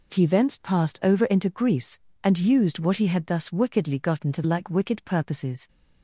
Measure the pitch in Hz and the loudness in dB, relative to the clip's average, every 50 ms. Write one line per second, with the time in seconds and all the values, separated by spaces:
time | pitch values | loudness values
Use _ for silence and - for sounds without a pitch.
0 | _ _ - 190 175 151 180 202 247 277 - - - - 190 175 160 160 - - | _ _ 0 2 2 4 4 2 2 2 -2 -6 -4 -2 0 2 2 0 -2 0
1 | - 190 196 190 233 - 196 190 - 185 - - 240 254 175 127 - - - - | 2 2 4 2 2 2 2 0 0 -2 -4 -2 0 0 0 0 -2 -6 -10 -12
2 | _ - _ _ - 196 190 170 175 214 269 269 214 170 - - 160 175 196 - | _ -20 _ _ 0 0 2 2 4 2 4 4 2 2 0 -2 -2 -2 0 0
3 | 214 180 175 180 160 - 175 170 - - - 180 247 247 - 220 156 151 139 135 | 0 0 0 -2 -2 -2 -4 -4 -2 -4 -2 -2 -2 0 0 -2 -2 0 -4 -2
4 | - 170 160 151 - 143 139 - 151 165 165 175 185 - 165 190 196 - 233 - | -2 -2 -4 -2 -2 -4 -4 -2 -2 -2 -2 -2 -4 -2 -2 -2 0 -2 -4 -6
5 | _ - 190 165 151 - 151 - - 131 127 123 - _ _ _ _ _ _ _ | _ -4 -2 -2 -2 -2 -6 -6 -6 -6 -6 -8 -10 _ _ _ _ _ _ _